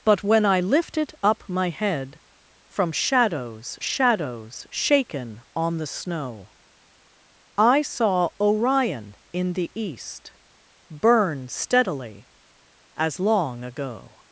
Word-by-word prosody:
But 210 -3 +4
when 215 +1 +5
I 190 -2 +4
lifted 305 - 0
up 210 +2 +2
my 185 -1 -1
head 160 -6 -3 0.5
From 185 -5 -1
shadows 150 - 0
shadows 145 - 0
shaken 140 - 0
on 165 0 -1
the 155 - -4
snow, 135 - -7 1.1
I 245 +7 +6
saw 190 - +1
Orion 210 - +1 0.2
in 180 0 -1
the 180 -2 -3
east 200 - -8 0.6
Burn 160 - +3
steadily 130 - 0 0.7
as 160 0 -1
long 175 - +1
ago. 125 - -9
180 Hz, 105 wpm, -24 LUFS, 135-215 Hz, 1.1 s, I